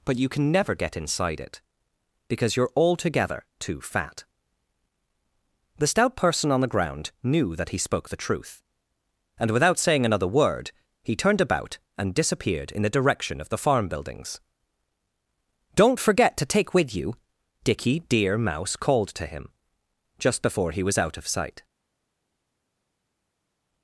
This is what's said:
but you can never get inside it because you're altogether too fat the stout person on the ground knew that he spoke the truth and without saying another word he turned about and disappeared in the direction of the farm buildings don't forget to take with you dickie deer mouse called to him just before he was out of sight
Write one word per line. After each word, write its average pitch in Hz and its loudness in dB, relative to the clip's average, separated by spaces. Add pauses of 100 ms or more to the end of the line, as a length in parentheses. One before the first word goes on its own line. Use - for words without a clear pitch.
but 131 0
you 131 0
can 147 2
never 180 0
get - -6
inside 80 -4
it - -14 (640)
because 113 0
you're 123 2
altogether 147 0 (140)
too 76 -6
fat - -6 (1500)
the 147 0
stout 240 2
person 156 2
on 131 4
the 127 0
ground 78 -2 (120)
knew 123 0
that 85 -4
he 98 -4
spoke - -4
the - -10
truth - -6 (800)
and 113 0
without 151 4
saying 147 2
another 101 2
word 95 0 (320)
he 113 -2
turned 196 2
about - -2 (180)
and 95 -2
disappeared 92 -2
in 101 -4
the 107 -2
direction 131 0
of 76 -12
the 110 -4
farm 127 2
buildings 73 -10 (1400)
don't 240 6
forget 214 4
to 151 -2
take - 0
with 120 2
you 76 -4 (480)
dickie 127 0
deer 104 2
mouse 95 -2
called 117 0
to - -8
him 80 -12 (680)
just - 0
before 95 0
he 92 -4
was 98 0
out 85 -2
of 80 -10
sight - -6 (2250)